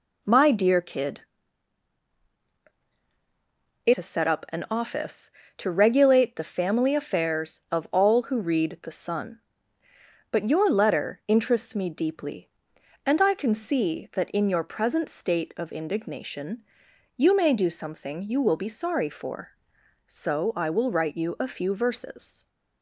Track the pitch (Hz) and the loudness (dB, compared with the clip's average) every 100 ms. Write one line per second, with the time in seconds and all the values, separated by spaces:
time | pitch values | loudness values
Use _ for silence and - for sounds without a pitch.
0 | _ _ - 240 302 214 185 180 175 143 | _ _ 2 4 6 4 2 2 0 -6
1 | 139 - _ _ _ _ _ _ _ _ | -6 -8 _ _ _ _ _ _ _ _
2 | _ _ _ _ _ _ _ _ _ _ | _ _ _ _ _ _ _ _ _ _
3 | _ _ _ _ _ _ _ _ - 240 | _ _ _ _ _ _ _ _ 2 2
4 | 165 - 160 156 - 165 - 226 233 - | 2 0 0 0 -4 -8 -4 -4 -4 -6
5 | - - - - - - - 170 214 247 | -4 -4 -6 -12 -20 -8 -4 4 4 6
6 | 277 254 254 - - - 180 226 254 294 | 6 6 4 -2 -6 -2 0 2 2 0
7 | - 175 165 160 160 - _ 165 160 185 | -2 -2 0 -2 -4 -10 _ -4 0 4
8 | 202 233 240 254 165 160 160 165 - - | 6 4 2 -4 0 0 0 -4 -6 -4
9 | - 165 101 - _ _ _ _ _ _ | -2 -4 -8 -14 _ _ _ _ _ _
10 | _ _ _ 214 214 320 415 202 214 165 | _ _ _ -2 0 2 4 4 4 2
11 | 147 - - 220 - 233 - 208 180 160 | -4 -10 0 2 4 2 2 -2 -6 -4
12 | 160 160 143 - _ _ _ _ _ _ | -6 -4 -10 -10 _ _ _ _ _ _
13 | - 311 392 392 262 214 - 277 185 165 | -2 2 2 2 0 0 2 0 0 -2
14 | - - 180 202 202 175 160 - 226 320 | -6 -4 -2 0 0 0 -4 -2 0 0
15 | - - - 170 165 - 165 160 160 208 | 0 -2 0 -2 -2 -8 -8 -8 -6 -6
16 | 220 143 - - 147 240 _ _ _ _ | -6 -10 -10 -10 -8 -8 _ _ _ _
17 | _ - 302 392 330 226 175 - 151 156 | _ 2 4 4 2 2 0 -2 -6 -10
18 | 139 156 202 254 240 160 196 - 349 320 | -10 -8 -4 0 2 0 -2 -4 -2 -2
19 | 151 - 131 - - _ _ _ _ _ | -4 -6 -10 -10 -14 _ _ _ _ _
20 | _ - 170 151 196 175 160 175 254 170 | _ -4 -2 -2 -2 -2 -2 0 0 0
21 | 160 165 165 - 170 - 185 196 240 233 | -2 -2 -6 -4 -8 -4 -4 -2 -2 -2
22 | - - - - _ _ _ _ | -6 -6 -6 -6 _ _ _ _